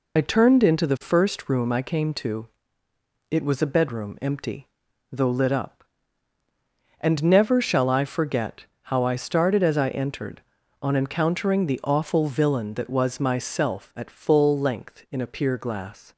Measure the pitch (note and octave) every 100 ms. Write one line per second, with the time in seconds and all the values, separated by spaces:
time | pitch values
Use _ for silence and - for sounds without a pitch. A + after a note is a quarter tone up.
0 | _ D#3+ D3 A3 A#3+ C4 G3+ D#3+ D3+ C3
1 | - F3 G3 - - C3 A#2+ B2 C3 D#3+
2 | D#3 D3 A#2 A2 A2+ _ _ _ _ _
3 | _ _ _ E3 C#3+ C3+ D3 E3 D#3+ A#2
4 | G#2 - C#3 C#3+ - B2 - _ _ _
5 | _ B2+ C3 B2 C3 C3+ - _ _ _
6 | _ _ _ _ _ _ _ _ _ _
7 | D#3 D#3 E3 F#3 A3 B3+ - D3 B2+ C3
8 | C#3 - D3+ B2+ A2 - - _ - B2+
9 | B2 B2 - E3 F3 G3 F3 D3+ C3 -
10 | C#3 - G#2 - _ _ _ _ C#3 C#3
11 | C3+ - D#3+ F3 G3+ G3 E3 C3+ - D3
12 | D#3 D#3+ D3+ C3 D3+ C3+ G#2 A2 - C3
13 | B2+ - C3+ B2+ - - C#3+ G2 - -
14 | A#2 _ - D3+ D3 C#3+ C#3 A2 - -
15 | _ C3+ B2 - C#3 B2+ A#2+ G#2 F#2+ -
16 | -